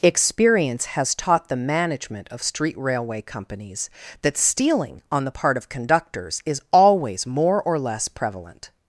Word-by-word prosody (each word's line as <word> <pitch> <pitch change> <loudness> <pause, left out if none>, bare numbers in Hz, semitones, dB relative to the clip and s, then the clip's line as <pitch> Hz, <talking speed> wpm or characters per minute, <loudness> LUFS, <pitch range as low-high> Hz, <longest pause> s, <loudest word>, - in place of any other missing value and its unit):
Experience 175 - +4
has 135 -3 -1
taught 170 -2 +1
the 130 - -3
management 135 -5 -3
of 120 0 -13
street 155 +1 -2
railway 120 -5 -4
companies 105 -2 -9 0.4
that 145 -1 +1
stealing 285 - +2
on 140 -2 0
the 135 - -5
part 130 0 0
of 115 - -11
conductors 160 +6 -2
is 145 -3 -3
always 185 - +5
more 165 +10 +1
or 165 -2 -1
less 115 -5 -3
prevalent. 90 -4 -9
135 Hz, 150 wpm, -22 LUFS, 120-165 Hz, 0.4 s, always